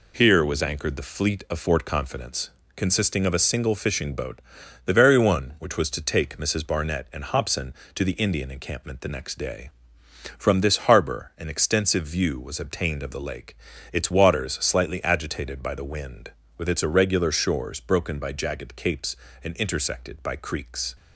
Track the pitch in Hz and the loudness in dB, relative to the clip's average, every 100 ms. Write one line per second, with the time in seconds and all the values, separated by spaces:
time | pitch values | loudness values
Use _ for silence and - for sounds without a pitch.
0 | _ - 117 92 73 71 76 73 78 69 | _ 4 6 8 4 0 -2 -2 -4 -6
1 | 69 - 104 101 - 82 - 82 - 76 | -10 -2 -2 -2 -6 -4 2 2 2 -4
2 | 65 67 62 - - _ _ - 95 104 | -4 -10 -10 -8 -10 _ _ -4 0 0
3 | 104 101 95 85 - 117 117 104 107 - | 0 0 0 2 0 0 0 0 -2 -2
4 | 73 64 64 58 _ - - - - 98 | -4 -6 -8 -10 _ -20 -20 -8 2 6
5 | 135 131 110 80 67 73 87 - 78 - | 8 8 6 4 -2 -10 -8 -4 -2 -4
6 | 73 95 73 - 76 82 76 78 78 71 | -2 0 0 -4 -4 -4 -2 -2 -2 -6
7 | - 76 71 131 - - 65 - - - | -8 -12 -2 -2 0 -6 -6 -14 -16 -2
8 | 92 90 107 78 65 65 - 71 76 64 | -2 0 0 0 -4 -10 -10 -10 -10 -10
9 | - 69 - - 69 53 64 _ - - | -8 -8 -10 -8 -8 -8 -14 _ -20 -20
10 | _ - - - - 95 101 - - 110 | _ -20 -18 0 2 4 4 2 6 6
11 | 71 58 - - 78 73 - 110 107 98 | 6 -8 -10 -12 -10 -4 0 0 2 -2
12 | 76 87 87 64 65 73 71 - 85 73 | -2 0 0 -2 -8 -10 -10 -4 -4 -4
13 | 67 65 71 60 - - - - - 85 | -8 -8 -8 -10 -14 -20 -20 -20 -6 -4
14 | - 90 95 76 65 - - 95 85 90 | 2 8 8 8 -2 -4 0 2 0 -2
15 | 78 87 73 - 67 69 67 69 71 76 | 0 0 -2 -6 -6 -6 -8 -6 -8 -8
16 | 69 53 60 _ _ - - 87 78 90 | -10 -14 -18 _ _ -6 -2 0 4 4
17 | 95 92 82 76 - 73 53 - - 90 | 6 4 2 0 0 -2 -4 -10 0 0
18 | - 73 71 71 78 73 67 - 95 73 | 2 -6 -6 -4 -6 -6 -10 -4 -4 -4
19 | - - - - 82 82 104 78 - - | -8 -10 -18 -12 -12 -6 -4 -2 -4 -6
20 | - - - 64 - 76 62 - - - | -10 -8 -8 -6 -6 -8 -6 -8 -10 -10
21 | - | -20